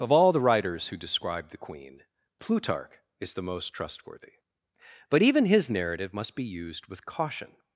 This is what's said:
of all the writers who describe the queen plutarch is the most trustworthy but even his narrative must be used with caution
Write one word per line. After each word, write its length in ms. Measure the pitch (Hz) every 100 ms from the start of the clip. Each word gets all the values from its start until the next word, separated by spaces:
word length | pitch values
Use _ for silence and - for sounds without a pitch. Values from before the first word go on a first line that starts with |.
of 100 | 120
all 200 | 151 185
the 100 | 165
writers 460 | 123 110 92 85 -
who 100 | 90
describe 520 | 82 - 90 85 78
the 120 | 80
queen 440 | - 76 67 69 _ _ _ _
plutarch 600 | - 226 - 76 - _ _ _
is 160 | 92
the 80 | -
most 260 | 90 90 -
trustworthy 600 | - 80 - - - - _ _ _ _ _ - - _
but 100 | 151
even 240 | 233 294
his 240 | 208 208 151
narrative 420 | 101 87 85 95
must 220 | 104 113
be 100 | -
used 440 | 120 90 85 80 -
with 180 | 95
caution 500 | - - 156 - - _ _